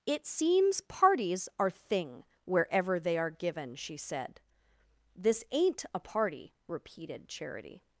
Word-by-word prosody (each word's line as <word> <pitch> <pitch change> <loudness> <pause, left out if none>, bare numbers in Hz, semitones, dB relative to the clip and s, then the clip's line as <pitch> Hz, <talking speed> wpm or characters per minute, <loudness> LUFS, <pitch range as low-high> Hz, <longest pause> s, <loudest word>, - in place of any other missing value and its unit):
"It 295 - -2
seems 375 +4 +5
parties 230 - +3
are 195 -1 +3
thing, 175 - -5 0.2
wherever 185 +1 +1
they 170 -1 -1
are 165 0 -1
given," 160 -6 -7
she 150 +2 -9
said. - - -7 0.7
"This 225 +4 +3
ain't 335 +6 +1
a 185 - -4
party," 210 -7 -4
repeated - - -12
Charity. - - -11
185 Hz, 130 wpm, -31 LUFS, -, 0.7 s, seems